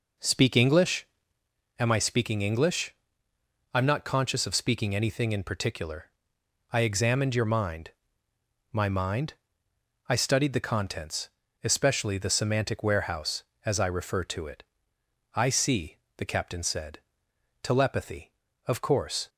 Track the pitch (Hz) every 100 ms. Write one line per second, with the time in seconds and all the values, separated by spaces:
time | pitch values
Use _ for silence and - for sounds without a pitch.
0 | _ _ - - 131 123 127 160 180 -
1 | - _ _ _ _ _ _ - 117 110
2 | - 120 117 107 101 113 165 - - _
3 | _ _ _ _ _ _ _ 127 131 147
4 | - 131 131 - 101 - - 120 104 98
5 | 110 - 117 104 - 92 120 - 82 78
6 | - _ _ _ _ _ _ 117 117 95
7 | 117 127 135 123 110 113 95 82 82 _
8 | _ _ _ _ _ _ _ 110 101 95
9 | 92 107 151 - _ _ _ _ _ _
10 | - 123 - 135 143 123 - 110 98 -
11 | 80 - - _ _ _ 113 - 143 -
12 | 110 98 95 - 107 107 104 110 107 104
13 | - 82 76 - _ _ - 101 92 90
14 | - 98 87 - 76 64 - _ _ _
15 | _ _ _ - 131 - - 117 78 _
16 | _ - 101 95 - 90 85 87 76 -
17 | _ _ _ _ _ _ - 127 135 95
18 | - 73 - _ _ _ - 123 - 131
19 | 78 - -